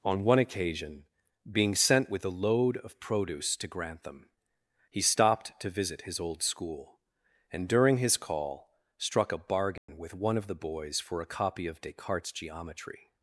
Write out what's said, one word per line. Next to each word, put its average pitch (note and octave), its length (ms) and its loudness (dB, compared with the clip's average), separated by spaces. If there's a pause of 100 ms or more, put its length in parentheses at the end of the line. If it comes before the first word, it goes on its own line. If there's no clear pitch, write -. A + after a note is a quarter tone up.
On G2 200 2
one A#2+ 160 8
occasion, D#2+ 640 -2 (440)
being G#2 260 4
sent C3 340 6
with G2 160 -4
a F#2 100 -2
load A#2 420 2
of - 220 -12
produce F2+ 580 -2
to - 100 -8
Grantham, D#2+ 640 -10 (600)
he G2 120 -2
stopped - 580 4
to G#2 100 -6
visit F2+ 340 -4
his F2+ 180 -8
old E2 200 -4
school, - 600 -6 (500)
and F2+ 180 -4
during B2+ 280 6
his B2 200 2
call C#2+ 520 -6 (280)
struck - 360 0
a E2 60 -4
bargain F#2+ 600 -2
with E2+ 160 -12
one G#2+ 220 2
of G2+ 100 -2
the G2 80 -6
boys D#2 460 -6
for E2+ 200 -6
a D#2+ 60 -8
copy F#2 400 -4
of E2 140 -8
Descartes' - 500 -6
Geometry. D#2+ 800 -12 (120)